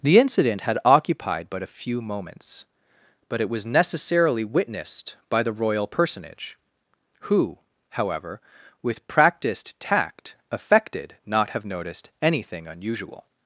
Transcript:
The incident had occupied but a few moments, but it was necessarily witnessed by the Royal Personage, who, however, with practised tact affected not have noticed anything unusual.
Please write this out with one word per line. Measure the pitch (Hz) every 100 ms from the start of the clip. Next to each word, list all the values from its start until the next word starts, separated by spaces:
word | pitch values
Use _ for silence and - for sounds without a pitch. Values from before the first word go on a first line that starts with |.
The | 139 190
incident | 269 - 131 101
had | - 113
occupied | 120 147 - 160 - 82 85
but | 95
a | 92
few | - 120 120
moments, | 113 101 87 - - - - _ _ _ _ _ _
but | 113
it | 104
was | 113
necessarily | 104 139 175 - - 170 165 117
witnessed | 107 135 151 101 78 - - - _
by | 113
the | 117
Royal | 107 110 107 104
Personage, | - 165 104 78 - - - _ _ _ _ _ _
who, | - 202 107 78 _ _ _
however, | - 101 78 82 98 _ - - _
with | 123 113 -
practised | - 160 - 123 98 - -
tact | - 202 80 - - - _
affected | 110 - 214 - 87 73 -
not | - 107 107
have | 117
noticed | 107 90 85 85 - _
anything | 160 151 92 85 82
unusual. | 85 101 110 95 - _ _